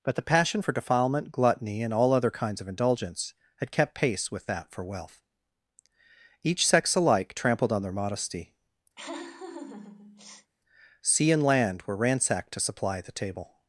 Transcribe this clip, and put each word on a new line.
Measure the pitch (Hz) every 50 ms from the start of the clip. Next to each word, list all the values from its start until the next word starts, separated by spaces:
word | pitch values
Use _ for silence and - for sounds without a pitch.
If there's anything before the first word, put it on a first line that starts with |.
| _
But | 135 127
the | - -
passion | - 156 165 170 - - 214
for | 185 -
defilement, | 123 127 - - 127 123 127 131 139 147 147 -
gluttony, | - - 123 120 - - 117 107 104 107
and | 117 113
all | 110 110 123 127 135
other | 127 120 113
kinds | - - 123 107 101 -
of | 95
indulgence, | 95 95 - 123 127 127 - 113 87 87 - - - _ _ _ _ _
had | _ 139 -
kept | - - 151 - _
pace | - - 131 101 - - -
with | 107 95 -
that | - 101 87 82 _
for | - - 90
wealth. | 92 101 92 80 - - _ _ _ _ _ _ _ _ _ _ _ _ _ _ _ _ _ _ _ - _ - _ _ _
Each | - 156 175 - -
sex | - - 165 - - -
alike | 190 175 156 113 95 95 _ -
trampled | - - 127 117 - 127 113
on | 113 101
their | 98 95
modesty. | 92 101 101 101 101 - - - - 87 82 _ _ _ _ _ _ _ _ _ _ - - - 330 339 359 - - - 381 339 - 302 - 214 208 208 - - - - - - - - - - - - _ _ _ _ _ _ _ _ - _ _ _
Sea | - - - - 151 160
and | 160 156 147
land | 139 135 131 120 101 92 90 -
were | - 101
ransacked | 98 117 123 131 127 - - 110 92 - _ -
to | 98
supply | - - - - - 98 95 92
the | - -
table. | _ - 107 98 95 98 90 _ _ _ _